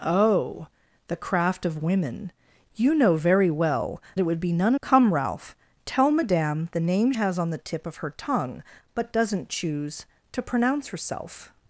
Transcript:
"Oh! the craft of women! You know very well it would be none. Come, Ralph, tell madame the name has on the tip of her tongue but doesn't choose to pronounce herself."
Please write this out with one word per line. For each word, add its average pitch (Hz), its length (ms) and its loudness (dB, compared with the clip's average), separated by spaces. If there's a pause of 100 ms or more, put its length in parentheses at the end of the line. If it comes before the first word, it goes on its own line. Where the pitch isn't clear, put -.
"Oh! 170 640 0 (400)
the 254 80 -2
craft 185 500 -2
of 156 180 -2
women! 170 480 -2 (440)
You 262 200 2
know 214 220 6
very 175 340 4
well 151 500 -2 (180)
it 185 60 2
would 165 160 -2
be 175 120 0
none. 190 280 2
Come, 247 340 4
Ralph, 127 400 -4 (300)
tell 277 260 2
madame 165 600 0
the 165 80 -2
name 196 320 2
has 202 260 -2
on 170 120 -2
the 160 80 -4
tip - 280 -8
of 160 120 -10
her 151 120 -6
tongue 156 540 -4 (300)
but 233 200 -4
doesn't 208 360 0
choose 147 560 -6 (260)
to 247 100 -4
pronounce 247 460 0
herself." - 640 -10 (180)